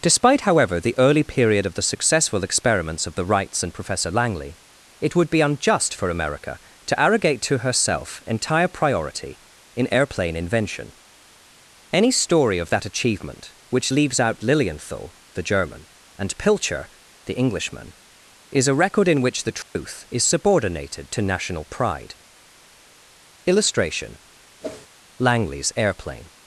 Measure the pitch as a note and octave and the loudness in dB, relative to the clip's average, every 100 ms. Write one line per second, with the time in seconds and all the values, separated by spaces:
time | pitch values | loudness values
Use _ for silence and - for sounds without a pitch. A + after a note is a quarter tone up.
0 | E3+ - B3 C#4 - D#3+ A2 F2 A#2 - | 4 4 6 4 4 4 4 2 0 4
1 | C3 D3+ D3 - A2+ G2+ F#2+ F#2+ - - | 4 4 2 2 4 4 2 -2 -4 0
2 | - D#3+ - G2+ F#2 - B2 G#2 D#2+ D#2+ | 2 2 2 0 -2 0 2 2 0 -6
3 | F2 E2 F2+ G2+ G2 - F2 - - F#2 | -6 -4 0 0 0 -4 -6 -8 -6 -4
4 | - G#2 A#2+ F2 C#2+ D#2+ - - - - | -2 0 0 -2 -8 -16 -20 -20 -20 -6
5 | D#3 F3 E3 D#3+ D3 D3 - G#3+ - - | 0 2 2 2 2 2 0 0 -2 -2
6 | F#2 E2+ D#2 C#2+ - C2 - - - - | -2 -2 -4 -6 -10 -12 -16 -16 -4 0
7 | D#3 G#3+ D#3+ C3 - C3+ B2+ A#2+ - D#2+ | 2 2 0 -2 -2 -2 0 0 0 -2
8 | C2 - - A2+ - D#3+ F3+ - D3+ G2+ | -4 -14 -6 -4 0 0 0 0 0 0
9 | D2 - - - - - - - C3 A#2+ | -2 -8 -12 -14 -20 -20 -12 -4 0 2
10 | C#3 - F2 E2 F2 A2+ G#2 - A1 - | 0 0 -2 -2 -2 -2 -2 -6 -12 -18
11 | - - - - - - - - - F3 | -20 -20 -20 -20 -20 -20 -20 -20 -2 2
12 | A#3 B3 - E3 B2 F2+ E2+ G#2+ G2+ - | 2 2 2 4 4 2 0 -2 -2 -2
13 | B2 G2+ D2+ - - - - B2+ - C3+ | -2 -2 -6 -14 -18 -20 -2 -2 2 2
14 | D3 B2 A#2 G#2 A2 D#3 G#2 D2+ - D#2+ | 2 2 0 0 0 2 0 -4 -12 -12
15 | E2 - - - F2 G2+ E2 - - - | -12 -18 -12 -8 0 0 0 -6 -20 -20
16 | - - G2 - - G#3+ - D2+ - - | -20 -8 -8 -2 0 0 0 -6 -8 -18
17 | - - - - B2+ F#2 - A1 - - | -20 -16 -8 -2 0 0 -6 -10 -18 -20
18 | - - - - - C#3 C3 C3+ F#3+ - | -20 -20 -20 -20 -2 0 2 2 2 4
19 | F#3 D3 B2+ - - - - - - - | 4 4 2 -2 -6 -8 -8 -8 -8 -16
20 | - A#2+ - E3 G3+ F3+ G#2 D#2+ C#2+ - | -8 -2 0 2 4 2 2 -4 -8 -14
21 | C#2+ - G2 F2+ - E2+ - - A#2 D2 | -8 -2 0 -2 -4 -8 -8 -4 -2 -2
22 | A1 - - - - - - - - - | -10 -20 -20 -20 -20 -20 -20 -20 -20 -20
23 | - - - - - G3+ - - E2+ - | -20 -20 -20 -6 2 2 2 0 -2 -4
24 | A1+ A1 - - - - - - - - | -10 -16 -20 -20 -20 -12 -12 -12 -20 -20
25 | - - B2+ A#2+ F#2+ - - - G#2+ F#2 | -20 0 2 2 0 -2 -4 0 0 -2
26 | F2 C2 E2+ - | -10 -12 -16 -20